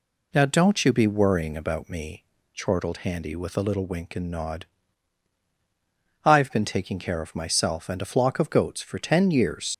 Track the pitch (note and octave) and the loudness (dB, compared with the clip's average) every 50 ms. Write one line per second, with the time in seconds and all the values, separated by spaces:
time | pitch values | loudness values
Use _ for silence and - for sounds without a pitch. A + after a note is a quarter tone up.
0 | _ _ _ _ _ _ - D3 C#3 C#3 - E3+ F3 G3+ G3+ - - C3+ A#2+ A#2+ | _ _ _ _ _ _ 2 2 2 4 4 4 4 4 4 4 2 2 4 4
1 | A2+ G#2 G2+ G#2 G2+ G2 F#2+ E2+ D#2+ D#2 D#2 D#2+ D#2 E2 D#2+ D#2 - - F#2 E2 | 2 2 4 4 4 4 4 2 0 -2 -6 -6 -4 -4 -4 -4 -6 -8 -8 -8
2 | D2+ D#2 - - _ _ _ _ _ _ _ - - - G2 F2 - E2+ E2+ - | -8 -10 -12 -16 _ _ _ _ _ _ _ -8 -2 -2 -2 0 -2 -4 -6 -4
3 | - G2 F2 F2 E2 D#2+ D#2 F2 F2 E2+ - G#2 G2 G#2+ G2+ G2 F#2+ F2+ F#2 E2+ | -6 -6 -6 -4 -6 -8 -8 -8 -8 -4 -4 -2 -2 0 -2 -2 -4 -4 -6 -8
4 | E2+ - - F#2 F2+ F2 E2+ E2 D#2+ D#2+ D#2+ E2 - _ _ _ _ _ _ _ | -8 -10 -8 -8 -6 -6 -6 -6 -6 -6 -8 -10 -12 _ _ _ _ _ _ _
5 | _ _ _ _ _ _ _ _ _ _ _ _ _ _ _ _ _ _ _ _ | _ _ _ _ _ _ _ _ _ _ _ _ _ _ _ _ _ _ _ _
6 | _ _ _ _ _ D#3 D3+ D3 C3+ - - A#2+ G#2 - - G2 F#2 - G#2+ F2 | _ _ _ _ _ 6 6 6 4 2 0 -2 -2 0 -2 -4 -4 -4 -8 -6
7 | - - F2+ E2 D#2 - _ - F#2 F2 - - - F2+ E2 D#2 - - F#2 F#2 | -4 -4 -4 -4 -6 -8 _ -8 -6 -2 -2 -2 0 -2 -4 -6 -6 -8 -6 -6
8 | G2 - - C#3 - B2+ - - D#3+ - - A#2+ F2+ - - - - - - F#2+ | -6 -2 0 2 2 2 2 0 -4 2 2 2 2 2 -6 -12 -14 -10 -10 -10
9 | - - D3+ F3 G3 F#3+ E3 C3 G#2 D#2 - - - - - | -2 0 2 4 4 4 4 4 2 2 0 -6 -8 -8 -8